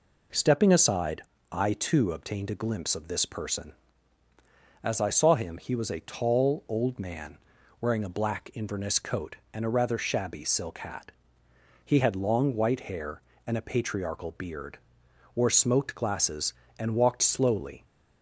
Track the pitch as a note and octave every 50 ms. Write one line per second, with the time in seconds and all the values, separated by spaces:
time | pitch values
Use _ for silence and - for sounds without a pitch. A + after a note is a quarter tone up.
0 | _ _ _ _ _ _ - - - D#3 D3 - G#3+ G3 F3+ E3+ - - G2+ F2+
1 | F2 D#2 D#2 - - _ _ _ _ _ - E2+ G2 G#2+ G#2 - - - - D3+
2 | A#2 F2+ D#2+ D2 - - G#2+ G2+ G2+ G2+ G#2 - A2 A2+ A2+ F#2 D2+ - - E2
3 | D#2 D#2+ F2 - - - - - D#2 D2+ - - D#2+ D2+ - _ _ _ _ _
4 | _ _ _ _ _ _ _ _ _ _ _ _ _ _ _ _ - A2+ A2+ -
5 | A2 G#2 - - - D#3+ E3 A2+ G#2 E2+ E2 F2 - - B2 A#2 A2+ - G2 E2
6 | _ - - - A#2+ A#2 A#2+ B2 C3 C#3 C#3+ F#3 _ - A2 A2 A#2+ C3 B2 -
7 | F#2+ F2+ E2+ D#2+ D2+ D2+ D2 - _ _ _ _ _ _ _ _ - A#2+ A#2 A2
8 | G#2 F#2 F2+ G#2 G#2+ G#2+ G2+ - _ - - A2+ A2 G2+ G#2 G2 G2 G2+ - -
9 | - - - G2+ D2+ - - - _ _ - - A2+ A2+ A#2 B2 B2 A#2 A#2+ A2
10 | - - - A2+ G2 F2+ E2 D2+ D2 - - - F2+ E2 - - - E2 - -
11 | - - _ _ _ _ _ _ _ _ _ _ _ _ _ _ _ - D3 C#3+
12 | C3 A#2 G2 F#2+ G2 G2+ A2+ A#2+ D3 C#3+ A#2+ G#2+ A2 A#2 C3 B2 - - F#2+ E2+
13 | D2+ D2 D2+ - _ _ _ _ _ - A#2 A2+ - - - B2 - - - G2+
14 | F2+ E2 E2 - - E2 D#2+ _ F#2 F2 D#2+ C#2+ C#2 C#2+ - - _ _ _ _
15 | _ _ _ _ _ - _ A#2+ A#2+ A#2 - - - B2 B2 C#3 C#3+ - - -
16 | A#2+ G#2 G2+ G2 - - D#2 D#2 - - - _ _ _ _ - A2+ A2+ A2 A#2
17 | A#2+ B2 - _ - - - - C3+ B2 A2 F#2+ C#2+ C#2 - - _ _ _ _
18 | _ _ _ _